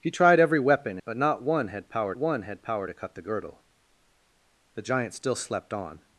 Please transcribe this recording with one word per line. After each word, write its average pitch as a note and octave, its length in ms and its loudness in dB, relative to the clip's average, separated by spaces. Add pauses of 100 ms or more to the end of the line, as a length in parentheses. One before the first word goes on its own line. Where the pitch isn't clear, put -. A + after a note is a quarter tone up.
He - 80 -2
tried F3 300 8
every D#3+ 200 6
weapon B2+ 460 2
but A2+ 100 -8
not C3 260 0
one C3+ 280 -2
had G2+ 180 -12
power G#2 280 -4
one C3+ 280 -4
had G2+ 180 -14
power G#2 260 -6
to E2+ 80 -12
cut - 220 -12
the F#2 60 -16
girdle. F2+ 400 -8 (1120)
The A2 80 -10
giant A#2 320 -4
still B2+ 220 -4
slept - 360 -8
on. E2+ 300 -10 (160)